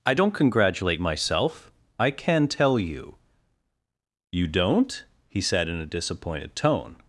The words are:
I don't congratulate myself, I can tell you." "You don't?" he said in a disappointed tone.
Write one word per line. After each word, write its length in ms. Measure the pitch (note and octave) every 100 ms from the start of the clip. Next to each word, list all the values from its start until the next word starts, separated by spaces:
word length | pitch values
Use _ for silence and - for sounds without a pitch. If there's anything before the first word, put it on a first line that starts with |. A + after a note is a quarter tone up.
I 80 | -
don't 180 | C3+ G3+
congratulate 680 | G3+ C#3 A2 G2 F#2 F2+ E2
myself, 680 | F2 D#2+ - D#2+ C#3+ - - _ _ -
I 120 | B2
can 380 | C#3 - E3 D3
tell 320 | - C#3 B2
you." 360 | F2 C2+ D2 - _ _ _ _ _ _ _ _ _ _ _
"You 160 | F2+ F2
don't?" 560 | F2+ F2+ F#3 C4+ - - _ _
he 120 | G2+
said 280 | - F#2+ E2
in 100 | E2+
a 80 | D#2
disappointed 720 | F2 - E2+ E2+ D#2 D2+ -
tone. 400 | D3+ A#2 A#1 -